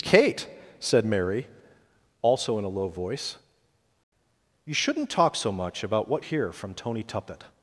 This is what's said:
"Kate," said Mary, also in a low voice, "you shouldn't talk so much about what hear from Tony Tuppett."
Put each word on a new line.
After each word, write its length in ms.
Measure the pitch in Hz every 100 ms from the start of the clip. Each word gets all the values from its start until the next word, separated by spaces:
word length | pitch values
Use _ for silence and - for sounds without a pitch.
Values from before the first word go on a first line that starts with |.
"Kate," 460 | - 190 262 - - - - -
said 260 | - 123
Mary, 440 | 107 101 90 107 143 - - _ _ _ _ _
also 360 | 117 131 - 110
in 60 |
a 60 | 101
low 180 | 98 98
voice, 500 | 85 90 139 - - _ _ _ _ _ _ _ _ _ _ _ _ -
"you 80 |
shouldn't 360 | 151 - 311 277
talk 260 | - 165 -
so 160 | 113
much 320 | 95 90 -
about 240 | 98 110 107
what 180 | 151
hear 320 | - 156 98
from 220 | - 98
Tony 300 | - 120 113
Tuppett." 400 | 104 107 - 82 - _